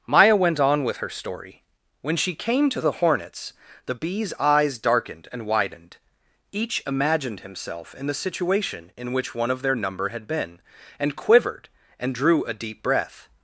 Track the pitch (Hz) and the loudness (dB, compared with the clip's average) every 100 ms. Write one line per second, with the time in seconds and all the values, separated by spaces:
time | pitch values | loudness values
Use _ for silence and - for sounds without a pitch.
0 | - 147 208 208 180 151 139 147 127 104 | 4 6 6 6 2 4 2 2 0 -2
1 | 101 - 104 90 90 - _ _ _ _ | -6 -6 -8 -8 -12 -20 _ _ _ _
2 | 139 160 - 160 - 254 294 139 143 - | -4 -2 -2 -4 -2 2 2 2 -2 2
3 | 170 123 87 - - _ - - - 123 | 2 2 -2 -12 -16 _ -20 -14 -8 -4
4 | 165 196 214 - 147 147 151 120 117 120 | -4 -2 -4 0 4 4 4 0 2 2
5 | - 82 - 127 107 107 101 82 85 - | 0 -14 -12 -8 0 0 0 -4 -20 -20
6 | _ _ _ _ _ 202 233 - - 135 | _ _ _ _ _ -6 -4 -4 -2 0
7 | 143 160 135 101 95 95 - 85 85 - | 2 0 -2 -8 -12 -12 -8 -10 -10 -6
8 | 139 143 190 - 180 196 - 90 90 - | -6 -4 -6 -4 0 0 -2 -8 -14 -10
9 | 123 127 123 117 120 127 135 127 98 95 | -2 -2 -2 -2 0 0 0 0 -2 -2
10 | 98 110 110 156 87 87 _ - - - | -4 -4 -4 -4 -4 -10 _ -20 -20 -4
11 | 143 - - 233 - - - _ _ _ | -4 -2 6 6 6 -8 -20 _ _ _
12 | 127 123 143 160 113 110 110 107 123 131 | -6 0 2 2 0 -6 -8 -6 0 0
13 | 82 - - _ | -2 -12 -20 _